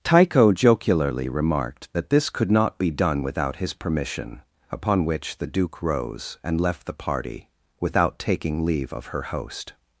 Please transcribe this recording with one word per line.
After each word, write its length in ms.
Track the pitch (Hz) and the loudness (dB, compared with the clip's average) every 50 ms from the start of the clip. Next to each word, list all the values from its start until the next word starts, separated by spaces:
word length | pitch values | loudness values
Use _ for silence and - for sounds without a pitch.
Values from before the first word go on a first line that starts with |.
| _ | _
Tycho 480 | - 165 170 180 175 - 139 117 107 | 6 6 6 6 6 6 6 6 6
jocularly 760 | 95 - 127 120 117 - - 113 92 80 71 71 62 65 65 65 | 6 6 6 6 6 6 4 2 2 4 2 0 0 -2 -4 -4
remarked 580 | 65 76 78 80 80 71 62 60 - _ - _ _ | -2 0 0 0 0 0 -2 -6 -10 _ -20 _ _
that 160 | 87 82 _ | -6 -2 _
this 200 | 139 151 143 - | 2 2 2 0
could 220 | - - 110 90 | -4 -4 0 2
not 260 | 107 110 110 - _ | 2 2 2 0 _
be 140 | _ 95 85 | _ -2 -2
done 320 | 73 71 92 82 73 71 67 | 0 0 0 0 0 0 -2
without 340 | 69 69 80 73 69 71 | -4 -4 -2 -4 -4 -4
his 160 | - 95 90 - | -6 -6 -6 -6
permission; 680 | _ - 92 80 76 69 - - - 57 58 58 60 _ _ _ _ _ _ | _ -4 -2 -2 -2 -2 -4 -8 -10 -10 -10 -14 -18 _ _ _ _ _ _
upon 340 | - - - 107 101 95 82 | -10 -6 -2 0 2 2 2
which 320 | 80 80 76 - - - | 0 -2 -4 -6 -12 -10
the 100 | _ 85 | _ -10
Duke 340 | 71 - 95 92 85 - - | -4 -2 -2 -2 -2 -4 -6
rose 560 | 87 82 76 67 62 57 55 57 - - - _ - | -4 -4 -2 -2 -4 -6 -10 -12 -12 -14 -14 _ -6
and 160 | 85 82 82 | -4 -2 0
left 260 | 87 87 87 - _ | 0 -2 -2 -4 _
the 80 | - 78 | -12 -12
party, 540 | - - - 71 64 62 62 57 - - _ _ _ _ _ _ _ | -8 -6 -4 -4 -4 -6 -8 -10 -12 -14 _ _ _ _ _ _ _
without 400 | 85 82 - 98 87 - - _ | -6 0 2 2 2 2 0 _
taking 460 | - - 95 - - 80 76 80 80 | -2 -2 -2 -2 -2 -4 -2 -2 0
leave 260 | 85 82 73 67 62 | 0 0 -2 -4 -6
of 160 | - 57 62 | -8 -12 -10
her 140 | - - 73 69 | -8 -8 -8 -8
host. 500 | - - 71 53 55 - - - - - _ _ _ _ _ | -6 -8 -8 -8 -8 -12 -14 -14 -16 -18 _ _ _ _ _